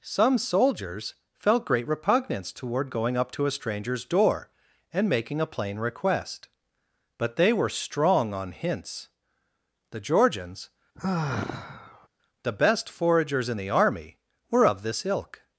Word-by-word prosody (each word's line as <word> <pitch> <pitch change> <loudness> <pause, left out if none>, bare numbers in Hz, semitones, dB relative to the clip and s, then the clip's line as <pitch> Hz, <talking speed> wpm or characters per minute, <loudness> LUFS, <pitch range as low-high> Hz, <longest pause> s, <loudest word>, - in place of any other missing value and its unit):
Some 245 +5 +3
soldiers 145 - 0 0.2
felt 225 +3 +2
great 120 0 0
repugnance 155 - 0
toward 130 +2 -4
going 120 0 -1
up 125 +1 -1
to 145 - -1
a 145 - +1
stranger's 120 -2 -4
door 195 +5 +2 0.4
and 195 +6 +1
making 120 - -1
a 160 - +2
plain 100 -8 -6
request, 120 +2 -3 0.7
but 115 0 -2
they 185 +7 +5
were 220 - +1
strong 145 - +1
on 95 -2 -6
hints. - - -6 0.8
The - - -9
Georgians, 90 +2 +1 1.7
the - - -2
best 220 - +2
foragers 160 -7 +1
in 120 -3 -3
the 100 -1 -6
army, - - +1 0.3
were - - +6
of 100 -1 +3
this 110 +8 -3
ilk. 195 0 -4
125 Hz, 135 wpm, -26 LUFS, 110-180 Hz, 1.7 s, were